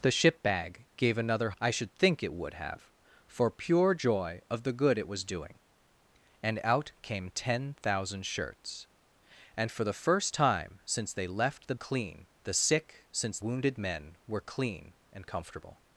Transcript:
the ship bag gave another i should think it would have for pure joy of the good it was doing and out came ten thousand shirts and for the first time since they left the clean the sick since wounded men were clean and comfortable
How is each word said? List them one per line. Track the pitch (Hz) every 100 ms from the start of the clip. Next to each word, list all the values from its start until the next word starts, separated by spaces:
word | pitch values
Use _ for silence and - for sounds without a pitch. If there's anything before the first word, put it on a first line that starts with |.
the | 131
ship | - 165 -
bag | 101 92 82 - - -
gave | 120 113
another | 113 113 113 95
i | 120
should | - 107 -
think | 190 156
it | 95
would | 82 76
have | - 73 - - _ _ - _
for | - 117
pure | - - 170 185
joy | 175 123 104 85 90 _
of | 120
the | 127
good | 123 143 110
it | 95
was | 98
doing | 95 90 76 - _ _ _ _ _ _ _ _
and | 110 110
out | 110 135 - _
came | - 101 90
ten | - 127 120 139
thousand | 143 107 98 95 98 95
shirts | - 69 - - - - _ _ _ _ - - -
and | 113
for | - 104
the |
first | - - 190 -
time | - 139 95 80 101
since | - - 104
they | - 90
left | 98 127 - -
the |
clean | 123 - 131 101 - - _
the | -
sick | - - 156 - - _
since | - 113 -
wounded | 107 127 135 127
men | 98 80 73 85 -
were | 107
clean | - - 127 90 87 _ _
and | 101 -
comfortable | 90 82 - 90 - _